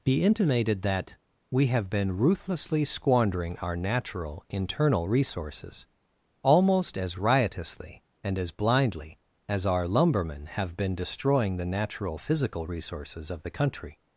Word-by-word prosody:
Be 135 Hz, +4 st, +2 dB
intimated 130 Hz, -, +3 dB
that 95 Hz, -2 st, -2 dB, 0.3 s
we 135 Hz, +2 st, +4 dB
have 120 Hz, -6 st, 0 dB
been 95 Hz, -2 st, -1 dB
ruthlessly 170 Hz, -, +1 dB
squandering 100 Hz, -, +2 dB
our 90 Hz, -2 st, -4 dB
natural 90 Hz, -5 st, -4 dB
internal 100 Hz, -, +1 dB
resources 90 Hz, -, -2 dB, 0.6 s
almost 185 Hz, -, +5 dB
as 95 Hz, -1 st, -4 dB
riotously 120 Hz, +2 st, 0 dB, 0.2 s
and 95 Hz, -1 st, -2 dB
as 90 Hz, -2 st, -2 dB
blindly 105 Hz, -, 0 dB, 0.3 s
as 100 Hz, -1 st, -1 dB
our 90 Hz, -2 st, +1 dB
lumbermen 90 Hz, -, +1 dB
have 90 Hz, 0 st, -5 dB
been 95 Hz, -1 st, -2 dB
destroying 110 Hz, +3 st, 0 dB
the 90 Hz, 0 st, -4 dB
natural 100 Hz, -2 st, -3 dB
physical 125 Hz, -, -1 dB
resources 80 Hz, -1 st, -6 dB
of 85 Hz, -3 st, -8 dB
the -, -, -8 dB
country. 145 Hz, -2 st, -3 dB
100 Hz, 130 wpm, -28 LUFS, 90-135 Hz, 0.6 s, almost